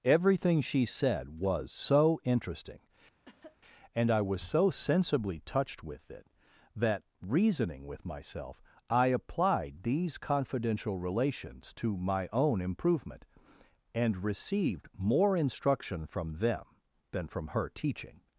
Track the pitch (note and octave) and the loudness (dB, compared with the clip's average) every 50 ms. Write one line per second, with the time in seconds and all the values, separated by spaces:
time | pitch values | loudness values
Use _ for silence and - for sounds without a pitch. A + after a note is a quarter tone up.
0 | - B2 C#3+ E3+ F3+ G3 G3 F3+ - F3+ E3+ D#3 C3+ - - C#3 B2 - - - | 6 6 4 6 6 4 4 4 4 4 4 4 2 2 2 2 2 2 0 0
1 | C#3 C3 G#2 D2 C2 C#2 D#2 D#2+ F#2 G2 F2+ D#2 C#2+ D#2+ - - - - C3+ C#3+ | 0 2 2 0 -4 -8 -6 -2 0 0 0 0 -2 -6 -10 -10 0 4 4 6
2 | D#3 D#3+ E3 - _ B2+ B2 A#2 - F#2 E2 - - - - - _ _ _ _ | 6 4 2 2 _ 2 2 2 0 -2 -8 -8 -10 -14 -14 -16 _ _ _ _
3 | - - _ _ _ - - _ - D#4 _ _ _ - - - - - _ A#2 | -20 -20 _ _ _ -20 -20 _ -20 -20 _ _ _ -20 -20 -20 -20 -6 _ 0
4 | A#2 A#2 A2+ G#2+ G#2 F#2+ G2 F2+ - - - D#3 F#3+ G3 C#3+ - - - D3 F#3 | 2 4 4 2 2 0 -2 -2 -2 0 2 2 4 2 2 0 0 2 2 2
5 | F3+ - - C3+ G#2+ G2 F2 D#2 - - - C3+ C#3 - - - - D#2 C#2+ - | 2 2 0 0 0 -2 -4 -6 -8 -2 0 0 0 0 -8 -12 -10 -12 -12 -12
6 | _ _ - G1+ - _ _ _ _ _ _ _ _ _ _ G#2 A2+ A2+ G#2 F#2 | _ _ -16 -16 -16 _ _ _ _ _ _ _ _ _ _ 0 2 2 2 0
7 | _ _ _ _ - F#2 A#2 F3 G#3+ A3 F#3 C#3 A#2 F2 D2 C2+ C#2 C#2+ C#2+ - | _ _ _ _ -6 -2 2 2 4 2 2 2 -2 -2 -2 -8 -10 -12 -12 -10
8 | - - D#2 D2+ - - - D#2+ C2+ C2 - - - - _ - _ _ A#2 B2 | -8 -8 -8 -8 -12 -10 -10 -10 -10 -10 -14 -18 -20 -20 _ -20 _ _ 2 4
9 | B2+ C3 B2+ A#2+ _ - - - F3 G3 F3 G#2 E2 C#2+ C#2 D#2+ F#2 A2+ C3 D#3+ | 4 4 2 0 _ -6 -2 0 2 2 2 0 -2 -6 -10 -6 -2 -2 0 0
10 | F3+ E3 - - - - C#3+ C#3+ C3+ - - B2 A2+ A#2 A2 G#2 - A2 G2 F2+ | 0 -4 -6 -8 -4 0 0 0 0 -2 -4 -2 0 0 -2 -2 -2 -4 -4 -2
11 | F2 F2+ F#2 A2 C3 D3 C3 - - - - - - - - - - A2+ G2+ F2+ | -2 -2 0 0 0 0 -2 -4 -10 -14 -14 -16 -18 -18 -10 -4 -2 -2 -2 0
12 | F2+ F#2+ F#2+ F#2+ F#2 E2+ - A#2+ D3 D3+ A#2+ F#2+ F2+ F2+ F2+ - - F3 F3 D3 | 0 0 0 0 -2 -2 0 0 2 2 2 0 0 -2 -4 0 2 2 2 2
13 | - - A#1 - - _ _ - - - - - - _ _ _ _ _ - A#2 | -2 -8 -14 -14 -18 _ _ -20 -20 -20 -20 -20 -20 _ _ _ _ _ -2 0
14 | A#2+ A2+ G2+ F#2 F#2 G#2+ G2+ - - - G3 G#3 F#3+ C3 F#2 D2+ - - - - | 0 0 0 0 -2 -2 -2 -4 -4 -4 -2 0 0 0 -2 -4 -10 -18 -8 -2
15 | F#2+ G2+ A#2+ D#3 G3 G3+ F#3+ F3 D3+ C3 - - - C#3 C#3 - - - G2+ E2 | 0 2 4 4 4 4 4 2 0 0 -2 0 0 0 0 0 -2 -6 -6 -6
16 | D#2+ - - G2 E2 D#2+ D#2+ D#2 G#2+ A#2+ G#2 - - _ _ _ _ _ _ _ | -6 -6 -4 -4 -4 -4 -4 0 0 0 0 -2 -6 _ _ _ _ _ _ _
17 | _ _ - F#2 E2+ D2+ - F2+ D#2+ D#2 - A#2 F2+ C#2+ _ - - D3+ - - | _ _ -6 -6 -6 -4 -6 -6 -6 -2 -2 -2 -4 -4 _ -4 -4 -4 -4 -4
18 | - - - - _ _ _ | -12 -16 -18 -20 _ _ _